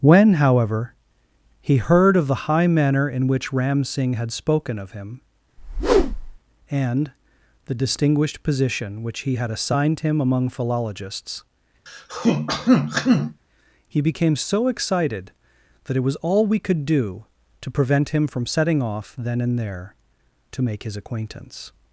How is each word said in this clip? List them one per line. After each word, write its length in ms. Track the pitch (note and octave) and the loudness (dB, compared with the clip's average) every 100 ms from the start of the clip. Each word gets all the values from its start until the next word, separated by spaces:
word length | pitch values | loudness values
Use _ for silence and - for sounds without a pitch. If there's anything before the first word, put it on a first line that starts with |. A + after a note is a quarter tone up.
When, 320 | C#3 F3+ G#3+ | 8 8 8
however, 600 | E3+ C#3 B2 A2 A2+ A#2+ _ _ _ _ _ _ _ | 6 6 4 2 -2 -6 _ _ _ _ _ _ _
he 160 | - C3+ | 0 0
heard 400 | G#2 F3 F#3+ F#3 | 4 4 6 4
of 80 | |
the 240 | C#3 C3 - | 2 -2 0
high 160 | D#3 | 2
manner 420 | F3 E3 C#3+ C#3 C#3+ | 2 2 2 2 0
in 200 | B2+ C3 | -2 0
which 260 | C3+ - | 0 -2
Ram 300 | C3 C3 C#3 | -2 0 0
Singh 320 | C3+ - B2+ | -2 -2 -2
had 180 | A#2 A#2 | -2 -6
spoken 460 | - - D#3 - G#2+ | -6 -2 -2 -2 -8
of 140 | F#2+ | -10
him, 280 | G#2 G2+ B2 _ _ _ - - - - A#4 - - - - _ _ _ | -14 -14 -16 _ _ _ -20 -10 -4 2 2 2 -4 -10 -18 _ _ _
and 420 | C#3+ B2+ B2 D3 _ _ _ _ _ | -2 0 -2 -4 _ _ _ _ _
the 80 | - | -8
distinguished 680 | B2 B2+ - D3 D3 D3+ - | -4 -2 0 2 2 0 -2
position 580 | - C3+ C3 - G#2 G#2 | -4 0 0 -2 -8 -8
which 200 | A#2 - | -8 -6
he 160 | C3+ B2 | -4 -4
had 120 | A#2 | -4
assigned 520 | G#2+ - C#3 D3 D#3+ | -6 -2 0 0 0
him 200 | D#3+ D3+ | 0 0
among 300 | B2+ B2+ B2+ | 2 2 0
philologists, 920 | - A#2+ A#2+ A2+ G2 G2 - - - _ _ _ _ - - - - A#3 D3 - - - G#3+ D3 - B3+ F#3 A#3 - _ _ _ _ _ | -2 -2 -2 -4 -8 -12 -12 -12 -16 _ _ _ _ -20 -20 -16 -2 0 0 -4 -4 2 2 2 -2 2 2 0 -10 _ _ _ _ _
he 140 | D3+ | 0
became 380 | D3 - E3 D3 | 0 2 0 2
so 300 | - G3+ B3+ | 0 0 0
excited 600 | B3 - F#3 D#3 G#2 F#2+ _ _ _ _ _ - | -2 -2 0 0 -4 -10 _ _ _ _ _ -4
that 120 | C3 | 0
it 60 | |
was 120 | B2+ D3 | 0 -2
all 280 | E3 G3+ G#3+ | 0 2 2
we 140 | G#3+ | 0
could 260 | - E3+ C#3 | 0 -2 2
do 400 | D3+ G#2+ F#2+ - _ _ _ | 0 0 -6 -16 _ _ _
to 100 | - | -6
prevent 400 | C3 B2+ C#3+ D3 | -2 2 2 2
him 180 | D#3 D3+ | 0 0
from 180 | B2+ A#2+ | -2 -2
setting 360 | - D#3+ D#3 | 0 0 0
off 320 | A#2 G#2 - - | 0 -4 -10 -8
then 240 | A#2+ A#2+ | -4 -2
and 180 | B2 A#2+ | -2 -2
there 360 | G#2+ F#2 F#2 _ _ _ _ _ _ | -4 -8 -12 _ _ _ _ _ _
to 100 | - | -4
make 220 | B2 G#2+ | -4 -4
his 120 | A2+ G2+ | -8 -10
acquaintance. 760 | - A2+ A2 G2+ - - - _ _ | -8 -8 -8 -12 -16 -18 -20 _ _